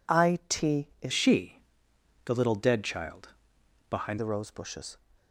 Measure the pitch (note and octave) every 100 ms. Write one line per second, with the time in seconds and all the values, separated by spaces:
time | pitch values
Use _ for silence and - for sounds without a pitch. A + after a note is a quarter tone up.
0 | - E3 F3 F3 _ - D#3 D3 D3 _
1 | C3 - C4+ G#2 F2+ - _ _ _ _
2 | _ _ - A#2+ A#2+ G#2 B2 A2+ G2 F2
3 | E2 - - _ _ _ _ _ _ G#2
4 | - G#2 F2+ G#2 G#2+ - F2 - - -
5 | _ _ _